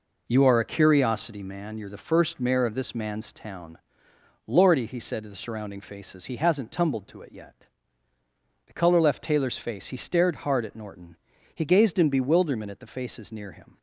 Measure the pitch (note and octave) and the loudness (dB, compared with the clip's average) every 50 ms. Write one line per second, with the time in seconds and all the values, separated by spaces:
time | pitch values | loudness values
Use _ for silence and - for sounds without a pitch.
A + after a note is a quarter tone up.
0 | _ _ _ _ _ _ A#2 C3 C#3 C3 B2 A#2 A2 - - - D#3 D#3 D3+ C#3+ | _ _ _ _ _ _ 4 6 6 6 6 4 2 0 2 4 6 6 6 6
1 | C3 A2+ A2+ G#2+ - - G2+ G2+ G2 F#2+ G2 G2 G2+ G#2+ A2 A2 G#2 G2 G2+ - | 4 2 0 -2 -4 -10 -10 -10 -10 -10 -10 -10 -10 -8 -8 -8 -8 -10 -10 -12
2 | - - D#3+ E3+ E3+ - - - B2 B2 B2+ B2+ B2 A2+ G#2+ B2+ C3 - - A#2 | -4 2 2 2 2 2 -2 -2 0 0 2 2 0 0 -2 -4 -6 -4 -4 -4
3 | A2 G#2+ G#2 G#2+ G#2 - - - - G#2+ G2 F#2 E2+ D#2+ E2 - _ _ _ _ | -4 -4 -4 -6 -6 -8 -12 -12 -12 -10 -10 -10 -12 -14 -16 -20 _ _ _ _
4 | _ _ _ _ _ _ _ _ _ - A#2 D#3+ G3 F#3 E3+ C3+ A#2 - - A#2+ | _ _ _ _ _ _ _ _ _ 2 4 6 6 6 4 2 0 -4 -6 -8
5 | - - B2 A2 G#2+ G#2 G2+ - - - A2+ G#2+ G#2+ G2+ G2 G2 - - G#2 G2+ | -6 -6 -6 -6 -8 -10 -12 -10 -8 -6 -6 -6 -6 -6 -8 -10 -12 -12 -12 -12
6 | G2 - - F#2 - - B2+ G#2 D3+ F3 D3+ C#3 A#2 - - - F3 D#3+ B2 G#2+ | -12 -12 -12 -12 -8 -8 -6 0 0 0 0 0 -6 -8 -2 -2 0 0 0 -4
7 | F#2+ - - G#2 - - - F#2+ E2 C#2+ _ _ _ _ _ _ _ _ _ _ | -8 -10 -16 -16 -16 -16 -16 -18 -18 -18 _ _ _ _ _ _ _ _ _ _
8 | _ _ _ _ _ _ _ _ _ _ _ _ _ _ - - E3+ F3 F3 E3+ | _ _ _ _ _ _ _ _ _ _ _ _ _ _ -4 2 2 4 4 6
9 | D#3+ D3+ C3 - - - D3+ D3 C3+ B2+ - - - B2 G#2+ G2 - - C3+ A#2+ | 4 4 2 0 -2 0 0 0 0 -2 -4 -6 -8 -8 -8 -8 -8 -8 -8 -8
10 | - - - E3+ F3 F3+ D3 - - D3 C#3 B2+ A2+ G#2 _ A2+ G#2+ G2+ - E2+ | -6 0 2 2 2 2 0 -4 -2 -2 0 0 -2 -4 _ -10 -12 -12 -12 -16
11 | F2 E2+ E2+ _ _ _ _ _ _ _ _ - D#3+ C3+ F3+ G3 A3+ G3 - F#3+ | -18 -18 -20 _ _ _ _ _ _ _ _ -6 0 4 6 6 6 4 4 2
12 | E3+ D3 C3+ C3 B2+ C3 D#3+ F3+ F3+ D#3 C3+ A2 G#2+ G2+ G2 _ G#2+ - - C3 | 2 4 4 2 2 4 2 2 2 2 -2 -4 -4 -8 -10 _ -14 -12 -8 -8
13 | B2+ A#2+ - - G#2+ - A2 G#2+ G#2 G2 F2+ - - - - _ | -8 -8 -8 -12 -12 -10 -10 -10 -10 -12 -14 -16 -20 -20 -20 _